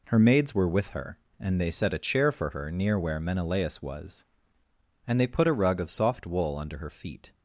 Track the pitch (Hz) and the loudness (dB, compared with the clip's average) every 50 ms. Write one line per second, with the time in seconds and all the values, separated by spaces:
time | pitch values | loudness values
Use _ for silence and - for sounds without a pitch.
0 | _ - 120 113 110 117 127 147 143 143 - 101 92 87 82 101 104 - - 71 | _ 2 6 6 8 8 6 4 2 2 0 0 0 2 2 0 -2 -2 -10 -10
1 | 67 71 76 _ _ _ _ _ - 98 92 90 87 85 85 - 110 95 82 78 | -10 -10 -14 _ _ _ _ _ -4 -2 0 0 0 2 4 4 4 2 0 -2
2 | - - - 131 143 147 - - 80 73 - 71 71 76 85 92 95 104 107 98 | -4 -2 0 2 2 0 0 -2 -6 -4 -4 -6 -8 -6 -4 -2 0 0 0 0
3 | 85 80 78 78 80 87 92 95 87 82 90 98 90 78 - - - 69 69 76 | 0 -2 -2 -2 -2 -2 -2 -2 -2 -2 0 -2 -2 -2 -4 -8 -8 -10 -10 -10
4 | 85 - - - _ _ _ _ _ _ _ _ _ _ _ _ _ _ _ _ | -10 -10 -12 -12 _ _ _ _ _ _ _ _ _ _ _ _ _ _ _ _
5 | _ - 120 123 127 123 - - 165 165 151 113 95 92 95 90 87 - - - | _ -2 2 2 2 2 2 0 2 2 2 2 2 2 2 0 -4 -4 -2 0
6 | 110 117 120 - - 87 85 90 85 76 71 73 76 76 76 69 78 73 - - | 0 0 0 -2 -8 -4 -2 0 0 0 -2 -4 -6 -8 -8 -10 -10 -12 -12 -10
7 | - - 67 - - - _ _ | -12 -12 -12 -12 -18 -20 _ _